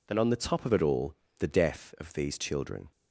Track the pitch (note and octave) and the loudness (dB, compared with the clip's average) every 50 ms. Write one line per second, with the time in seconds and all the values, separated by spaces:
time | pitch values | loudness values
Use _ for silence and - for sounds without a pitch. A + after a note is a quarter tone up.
0 | _ _ G#2 G#2+ A2+ A#2 A#2+ - - - E3+ - - B2 A2 F2+ E2 D2 C#2 B1 | _ _ 0 2 4 2 2 0 0 -2 -2 -2 2 2 2 4 4 2 2 0
1 | C2 C#2+ - _ _ _ _ _ F2+ D#2+ - F#2 E2+ D#2 D2 - - - - - | -2 -4 -8 _ _ _ _ _ -4 2 4 4 4 4 0 -6 -16 -20 -14 -14
2 | D2+ D2+ - D#2 C#2+ C#2+ - - - - D2+ C#2+ C2+ - G1+ G1+ G1+ - _ _ | -14 -10 -4 -4 -4 -4 -4 -6 -6 -4 -4 -4 -4 -6 -8 -12 -12 -16 _ _
3 | _ _ | _ _